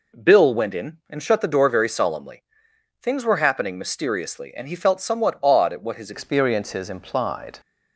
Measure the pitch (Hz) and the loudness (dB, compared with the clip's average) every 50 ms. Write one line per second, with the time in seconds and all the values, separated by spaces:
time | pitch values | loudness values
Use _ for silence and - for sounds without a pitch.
0 | _ _ _ 120 107 160 196 208 165 135 113 113 110 101 95 87 95 151 160 _ | _ _ _ 0 6 8 8 8 8 6 4 2 -2 -2 -2 -6 -8 -8 -14 _
1 | _ _ - 156 - - - 220 214 165 143 139 139 135 117 113 110 113 - - | _ _ -12 -10 0 0 0 0 0 0 2 4 4 4 4 2 0 0 0 -2
2 | 104 87 78 76 71 67 62 _ _ _ _ _ _ _ _ _ _ _ _ _ | -2 -2 -2 -6 -10 -14 -18 _ _ _ _ _ _ _ _ _ _ _ _ _
3 | _ 240 269 277 233 226 208 151 156 143 131 - 113 98 90 92 95 - - - | _ -6 -4 -2 0 -2 0 2 2 0 0 0 -6 -6 -6 -8 -10 -10 -8 -6
4 | 160 127 107 92 80 - - - 71 65 - - 123 143 175 175 - 190 185 185 | -4 -4 -2 -4 -4 -8 -12 -14 -16 -14 -12 -14 -12 -12 -12 0 0 0 0 0
5 | - - 226 226 220 190 - - - 139 135 113 90 82 87 - 98 117 107 - | -4 -6 -4 -2 -2 -2 -2 0 2 4 4 4 4 2 -2 -6 -8 -8 -8 -8
6 | 107 95 101 - - _ 139 139 135 127 117 104 101 - - 98 92 101 95 90 | -12 -14 -14 -14 -8 _ 0 0 2 2 0 -2 -4 -6 -8 -8 -8 -8 -12 -12
7 | - - - 131 120 98 71 - - - - - _ _ _ _ _ _ _ | -12 -6 -4 -4 -4 -4 -6 -8 -12 -16 -18 -20 _ _ _ _ _ _ _